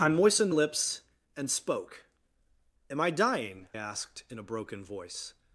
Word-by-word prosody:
I 155 - +8
moistened 195 +3 +6
lips 150 -2 +2 0.3
and - - -4
spoke. - - -2 0.8
"Am 140 +3 -4
I 170 +1 +4
dying?" 130 - +1
asked 105 -1 -7
in 120 - -12
a - - -11
broken 110 -1 -8
voice. 95 -3 -10
140 Hz, 140 wpm, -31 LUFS, 105-165 Hz, 0.8 s, I